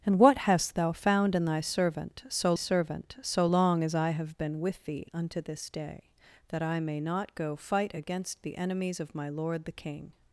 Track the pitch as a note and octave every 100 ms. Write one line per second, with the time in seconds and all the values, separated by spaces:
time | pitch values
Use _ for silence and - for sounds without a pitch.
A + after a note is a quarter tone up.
0 | - F#3+ C4 C4 - F3+ - - E3+ E3
1 | G#3 G3+ G3+ F3+ E3 D#3 D#3 - F3+ D#3
2 | - - C4 - F3+ E3+ - F3+ D#3+ -
3 | - - - - E3+ F3+ F#3 E3+ D#3+ E3
4 | D#3+ D#3 D#3 D#3+ D#3 D#3 F3+ - - D3
5 | - E3+ E3+ F3 D#3 D#3 - D#3+ D3+ -
6 | _ _ - - _ D#3+ D#3+ E3 D#3 D3+
7 | D#3+ F3+ G#3 - D#3 D3 - G3+ G#3 D#3
8 | D3+ F3+ F#3 - - - F3+ F#3 F#3 F3
9 | D3+ D#3 D3 D3 D#3+ E3 D#3+ - D#3 D3
10 | D3 - _